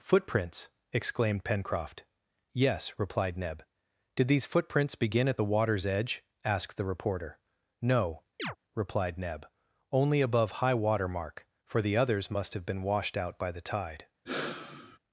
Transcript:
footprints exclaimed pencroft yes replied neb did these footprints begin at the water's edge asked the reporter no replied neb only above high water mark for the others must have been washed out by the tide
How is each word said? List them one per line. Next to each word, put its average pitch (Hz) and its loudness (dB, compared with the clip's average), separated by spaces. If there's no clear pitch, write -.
footprints - 2
exclaimed 107 0
pencroft 92 -4
yes 123 0
replied 92 -2
neb 82 -6
did 127 2
these 139 4
footprints 156 0
begin 117 2
at 131 0
the 113 0
water's 104 2
edge 101 -2
asked 104 -2
the 104 -2
reporter 92 -4
no 120 0
replied 92 0
neb 82 -8
only 143 4
above 117 2
high 127 4
water 107 2
mark 87 -6
for - 0
the 101 2
others 113 2
must 98 -2
have 90 -6
been 95 -4
washed 101 0
out 90 -4
by 90 -2
the 87 -10
tide 87 -6